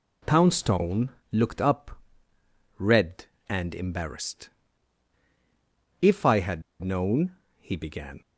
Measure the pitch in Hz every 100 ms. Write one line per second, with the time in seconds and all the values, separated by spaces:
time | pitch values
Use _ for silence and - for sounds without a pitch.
0 | _ _ - 156 175 - - 92 85 101
1 | 127 - _ 107 117 - 139 147 - -
2 | _ _ _ _ _ _ _ _ 98 113
3 | 85 - - _ - 98 87 85 90 87
4 | 80 - - - - _ _ _ _ _
5 | _ _ _ _ _ _ _ _ _ _
6 | 190 202 139 110 87 85 - _ 92 92
7 | 92 123 180 - _ _ - 82 78 -
8 | 73 69 _